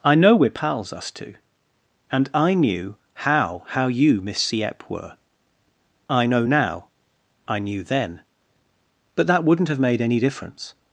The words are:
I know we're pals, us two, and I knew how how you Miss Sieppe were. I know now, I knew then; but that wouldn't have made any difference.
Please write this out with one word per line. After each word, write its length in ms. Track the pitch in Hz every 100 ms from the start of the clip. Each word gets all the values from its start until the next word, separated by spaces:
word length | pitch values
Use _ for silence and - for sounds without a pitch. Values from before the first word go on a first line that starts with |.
I 120 | 147
know 200 | 151 190
we're 140 | 226 123
pals, 420 | - 151 135 98
us 200 | - -
two, 240 | - - 98 _ _ _ _ _ _ _
and 180 | 135 135
I 200 | 151 165
knew 420 | 190 135 87 95 110 _
how 500 | - 143 151 92 87 -
how 200 | 135 131
you 320 | 123 151 107
Miss 200 | 98 98
Sieppe 420 | - 110 104 - -
were. 240 | 85 95 - _ _ _ _ _ _ _ _ -
I 160 | 131
know 200 | 120 123
now, 440 | 117 147 104 85 - _ _ _ _ _ -
I 120 | 107
knew 240 | 101 101
then; 380 | 87 135 101 82 _ _ _ _ _ _ _ _ _
but 120 | - 165
that 160 | 180
wouldn't 260 | 160 170 165
have 100 | 139
made 220 | 127 120
any 180 | 117 120
difference. 540 | 135 - 90 - - _ _